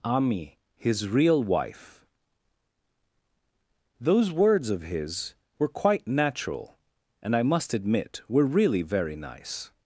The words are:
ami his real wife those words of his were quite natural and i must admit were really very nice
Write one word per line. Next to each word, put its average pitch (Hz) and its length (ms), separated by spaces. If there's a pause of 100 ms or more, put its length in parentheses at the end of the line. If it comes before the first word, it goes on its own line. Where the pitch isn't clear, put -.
ami 117 540 (180)
his 104 320
real 143 360
wife 80 600 (1900)
those 190 320
words 170 400
of 92 100
his 80 540 (240)
were 147 80
quite - 400
natural 127 680 (440)
and 113 140
i 117 80
must 156 300
admit 104 540
were 139 180
really 139 360
very 80 340
nice - 560 (140)